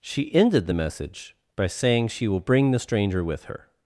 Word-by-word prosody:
She 145 +2 -6
ended 200 - +4
the 90 - -2
message 80 -3 -7 0.2
by 95 - 0
saying 115 +3 +1
she 115 +1 -4
will 95 -2 -1
bring 130 +6 +3
the 125 - +2
stranger 100 -6 -2
with 80 -3 -6
her. - - -15
115 Hz, 200 wpm, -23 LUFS, 95-130 Hz, 0.2 s, ended